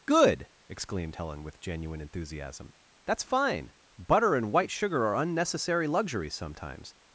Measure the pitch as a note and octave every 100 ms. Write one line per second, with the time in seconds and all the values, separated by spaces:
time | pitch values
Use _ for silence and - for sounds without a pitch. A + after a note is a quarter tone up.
0 | - D#4 C4 C2+ C2 _ - - - F#2+
1 | D#2+ D#2+ E2 D2 D2+ - - E2 D#2+ D#2
2 | D2 F2+ D#2 D2+ C#2 - - - _ _
3 | - A3 - C4 C#4 A2+ - - _ -
4 | F2+ F#3+ A3+ C#3 G#2+ D3 F#3+ - G#3 D#3
5 | A2 G#2+ E3 E3 F3 D#3+ - E3+ D#3 E3+
6 | G#3 A#2 D2+ - D#2+ D2+ D2 C2 - -
7 | _